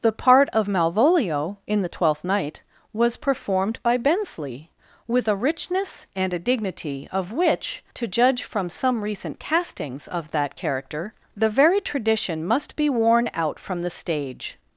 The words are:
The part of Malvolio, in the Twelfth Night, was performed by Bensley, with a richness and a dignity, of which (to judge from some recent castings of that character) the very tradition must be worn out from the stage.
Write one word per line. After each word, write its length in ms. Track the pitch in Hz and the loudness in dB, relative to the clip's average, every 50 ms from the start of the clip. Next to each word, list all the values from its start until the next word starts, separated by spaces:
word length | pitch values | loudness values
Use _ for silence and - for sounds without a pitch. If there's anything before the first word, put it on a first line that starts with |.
| - | 2
The 80 | 226 | 0
part 380 | 214 - - 254 254 269 277 - | 0 2 4 6 6 6 6 4
of 180 | - 220 202 | 2 0 0
Malvolio, 920 | 202 196 185 165 170 175 202 247 320 370 349 226 175 156 143 147 180 202 _ _ | 2 2 2 2 2 2 4 4 4 4 4 2 0 0 -2 -2 -2 -6 _ _
in 160 | - 214 208 190 | -2 0 0 0
the 120 | 170 - | -2 -2
Twelfth 300 | - 185 156 151 - - | 2 2 2 2 2 -2
Night, 380 | 180 196 208 156 147 - - _ _ _ _ _ _ - | 0 0 0 0 -4 -8 -12 _ _ _ _ _ _ -2
was 240 | 214 233 240 233 - | 0 0 0 0 0
performed 600 | - 277 262 - - - 190 185 190 214 226 - | -2 -2 -2 0 -2 -2 0 0 0 0 -4 0
by 160 | _ 233 240 247 | _ 0 0 2
Bensley, 720 | 233 277 339 415 415 - - - 147 139 120 135 156 _ _ _ _ _ _ _ _ | 2 2 2 2 -2 -6 -6 -8 -8 -8 -8 -10 -12 _ _ _ _ _ _ _ _
with 220 | - 233 247 - 220 | 0 0 2 2 2
a 80 | 208 | 0
richness 720 | 190 214 285 330 - - - 359 381 392 - - - - _ _ | 2 0 0 0 -2 -4 -2 -2 -2 -2 -4 -8 -16 -18 _ _
and 160 | 196 185 185 | -2 -2 0
a 60 | 180 170 | -2 -2
dignity, 680 | 175 247 262 226 214 190 180 - - 151 139 135 147 - | 0 0 0 0 -2 -4 -6 -4 -6 -6 -6 -6 -8 -4
of 220 | - 190 180 175 220 | -4 -4 -4 -2 -2
which 500 | 277 359 330 190 - - - - - _ _ _ | 0 2 2 2 0 -4 -10 -10 -12 _ _ _
(to 120 | - 247 190 | -8 -6 -4
judge 360 | - 233 240 262 254 247 - | 0 2 2 2 2 0 -6
from 260 | - - 214 180 175 | -6 -4 -4 -4 -4
some 340 | - - - 254 247 226 208 | -4 -2 -2 0 0 0 -2
recent 360 | 208 214 - - - - _ | -4 -6 -4 -6 -8 -8 _
castings 680 | - - 302 339 349 - - - 165 139 120 143 - - | -4 0 0 0 0 -2 -8 -8 -6 -6 -6 -10 -10 -6
of 240 | - 175 156 156 | -6 -6 -6 -2
that 240 | - 151 143 143 - | -2 -2 -2 -2 -4
character) 600 | - - 160 139 131 - - - 151 175 220 _ _ _ _ _ | -4 -4 -2 -2 -2 -4 -6 -8 -8 -8 -8 _ _ _ _ _
the 140 | 196 220 220 | 0 0 0
very 300 | 214 247 285 330 370 403 | 4 4 4 6 4 2
tradition 680 | - - - 269 202 220 220 214 - - 165 160 156 | 0 -2 -6 -2 0 2 0 2 0 -4 -4 -4 0
must 300 | 180 226 285 - - - | 0 0 0 -2 -6 -2
be 140 | - 302 302 | 0 0 2
worn 380 | 262 233 226 226 233 233 240 - - | 2 4 4 6 4 4 2 0 -2
out 240 | - 165 151 - | 0 -2 -2 -2
from 240 | - - - 185 175 | -4 -6 -4 -4 -2
the 80 | 170 175 | -2 -4
stage. 680 | - - - - 160 151 143 131 127 123 - - - _ _ _ _ | -4 -6 -4 -2 -2 -2 -2 -4 -8 -10 -12 -12 -12 _ _ _ _